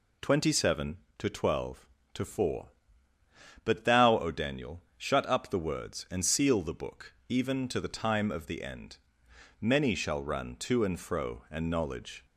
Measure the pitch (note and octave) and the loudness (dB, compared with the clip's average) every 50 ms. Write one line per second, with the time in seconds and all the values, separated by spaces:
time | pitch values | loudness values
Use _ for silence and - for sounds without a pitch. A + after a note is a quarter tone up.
0 | _ _ _ _ - - C#3 D3 - D#3 C#3+ - - F#2 D#2 C#2 C#2+ D2 E2 - | _ _ _ _ 0 2 2 4 4 2 2 2 2 2 2 0 -2 -6 -6 -10
1 | _ _ _ - - G2+ - - - F#2+ D2+ C2+ B1 B1+ C2+ - - _ _ _ | _ _ _ -4 -4 -4 -4 0 0 2 2 0 -2 -6 -10 -12 -20 _ _ _
2 | _ _ _ - G2+ - - - G2+ D#2 C2 A1 - - _ _ _ _ _ _ | _ _ _ -8 -8 -6 0 0 0 0 0 -2 -8 -14 _ _ _ _ _ _
3 | _ _ _ _ _ _ _ - - - - - _ A2 A2 - - B2 A#2+ B2 | _ _ _ _ _ _ _ -20 -20 -20 -20 -6 _ -2 -2 0 2 4 6 8
4 | B2 A#2 A2+ - - E2 D2+ D#2 D#2 C#2+ C2+ B1+ B1 C2 D#2+ F2 _ _ _ _ | 8 8 6 6 2 -2 -2 -2 -4 -4 -6 -8 -10 -12 -12 -14 _ _ _ _
5 | - - - C#3 F2 E2 B2+ B2 - - - F#2 D#2 D#2+ C#2 B1 A1+ G#1+ - - | -2 2 2 2 4 2 0 -2 0 -2 -2 -2 0 -2 -4 -4 -6 -10 -12 -12
6 | - _ F2+ F#2 F2 - - - C#3+ C#3 B2+ G2+ D#2+ D#2+ C#2+ - C#2 - - _ | -12 _ -4 -2 0 0 2 4 4 4 4 4 2 -2 -6 -6 -8 -10 -10 _
7 | - - _ _ _ - A#2+ B2+ B2 B2+ C3+ C3 C3 B2 - G#2+ E2+ E2+ - - | -20 -20 _ _ _ -2 -2 -2 0 0 -2 -4 -4 -4 -4 -4 -4 -4 -6 -4
8 | - A2 A2 G#2+ G#2 G#2 D2+ E2 D#2 - F2 - - C2 C2 A#1 A1 G#1+ - - | -2 0 2 2 0 0 -2 -4 -6 -6 -8 -8 -6 -10 -10 -12 -14 -18 -20 -20
9 | _ _ _ _ _ - - - - - _ _ - A2 B2+ D3 D#3 B2+ F#2+ - | _ _ _ _ _ -20 -20 -20 -20 -20 _ _ 0 2 2 4 4 2 0 0
10 | - - D#2 C#2+ C#2 C#2+ D2 C#2 B1+ B1 B1 - - - B2 A#2+ G#2+ F#2+ F2+ D#2+ | -2 -2 -2 -4 -2 -2 -4 -4 -4 -6 -10 -12 -2 0 2 2 4 2 0 -4
11 | - - F2+ D#2+ C2+ B1 A#1+ A1+ - _ D2+ D#2+ E2 E2 E2+ E2 D#2+ C#2 B1+ A#1+ | -4 -4 -2 -2 -2 -4 -6 -10 -14 _ -6 -4 -2 0 0 0 0 -2 -4 -8
12 | A1+ - - - - _ _ | -10 -12 -16 -16 -18 _ _